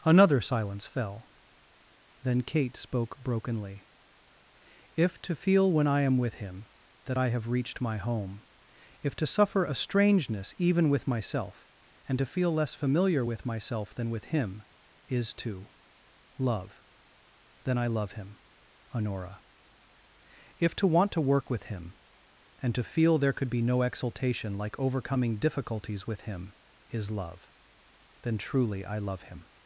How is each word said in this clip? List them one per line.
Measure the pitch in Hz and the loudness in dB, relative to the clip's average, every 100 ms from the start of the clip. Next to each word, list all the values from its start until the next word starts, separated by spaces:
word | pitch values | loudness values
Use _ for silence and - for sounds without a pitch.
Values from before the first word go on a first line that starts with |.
Another | 160 175 196 135 | 8 8 8 6
silence | - 120 104 101 - | 2 0 0 -6 -6
fell. | 156 104 104 - - - - - - - - _ - | -4 -4 -8 -16 -20 -20 -20 -20 -20 -20 -20 _ -6
Then | 127 123 | 0 0
Kate | 120 156 131 | 0 0 0
spoke | - - 123 117 - | -4 -6 -4 -4 -6
brokenly. | 131 117 127 113 101 95 - - _ _ _ - - - - - - | -4 -4 -2 -4 -6 -12 -18 -20 _ _ _ -20 -20 -20 -20 -20 -8
"If | - 180 - | 0 0 -2
to | - | -8
feel | 160 - 190 190 | -2 2 4 6
when | 160 | 4
I | 147 143 | 4 4
am | 139 127 | 4 2
with | 123 | 0
him | - 98 92 107 - - - | -4 -10 -10 -16 -20 -20 -16
that | - 131 | -6 -2
I | 127 | 0
have | 117 113 | 0 0
reached | 123 120 - | -2 -2 -4
my | 120 107 | -4 -2
home; | 98 117 98 101 - - - - - - | -2 -2 -4 -10 -18 -20 -20 -20 -20 -6
if | 143 - | -6 -2
to | 151 | -2
suffer | - 208 196 | 2 2 2
a | 175 | -2
strangeness | 131 - 196 208 202 135 107 95 - | -2 0 4 6 4 2 -4 -6 0
even | 175 170 156 | 2 4 4
with | 139 | 2
myself, | - 117 - 135 95 - - - - - - | 0 -2 -2 -4 -4 -12 -20 -20 -20 -20 -4
and | 131 | -2
to | |
feel | 135 - 180 | -2 0 0
less | 156 151 | 0 -2
familiar | - 139 151 196 156 | -2 2 4 4 2
with | 120 113 123 | 0 -2 -4
myself | 113 - 113 104 | -6 -4 -6 -4
than | - 117 | -4 -4
with | 113 | -4
him, | - 160 107 101 - - _ _ - | -2 -2 -2 -6 -16 -20 _ _ -4
is | 123 117 | -2 -2
to | - 120 95 98 - _ _ _ _ _ - | -6 -8 -8 -14 -20 _ _ _ _ _ -4
love, | 131 107 95 - - _ _ _ _ _ _ _ | -2 -2 -6 -18 -20 _ _ _ _ _ _ _
then | - 123 | -2 0
I | 120 | 0
love | 113 104 | -2 -4
him, | - 98 104 _ - - _ - | -8 -12 -16 _ -20 -20 _ -8
Honora. | 120 107 95 90 92 - _ _ _ _ _ _ - - - - - | -4 -2 -2 -6 -14 -20 _ _ _ _ _ _ -20 -20 -20 -20 -2
If | 165 | -2
to | - 190 | 2 2
want | 165 202 | 4 4
to | - | 2
work | 135 139 - | 2 2 2
with | 120 | -4
him, | - 95 82 - _ - - _ - - | -4 -10 -10 -16 _ -20 -20 _ -20 -4
and | 123 | -2
to | 127 | -2
feel | 117 - 160 160 | -2 2 4 4
there | 139 | 2
could | - 131 | 0 -2
be | 120 | 0
no | 117 127 | 2 2
exultation | 123 - 123 - 127 120 107 98 | 0 -2 -6 -2 -2 -2 -4 -4
like | 104 - | -6 -2
overcoming | 131 127 - 131 120 107 | -2 -2 -2 0 0 0
difficulties | 151 - - 110 - 101 | -2 -2 -6 -6 -6 -8
with | - 107 | -6 -8
him, | - 92 95 - _ _ - | -8 -8 -10 -16 _ _ -10
is | 117 104 | -8 -4
love, | 107 85 87 - _ - _ _ _ - - | -6 -6 -12 -20 _ -20 _ _ _ -20 -10
then | 120 110 | -4 -4
truly | - 135 117 98 | -2 0 0 -2
I | 90 107 | -6 -6
love | 101 95 | -6 -6
him. | - 85 - - | -10 -18 -18 -20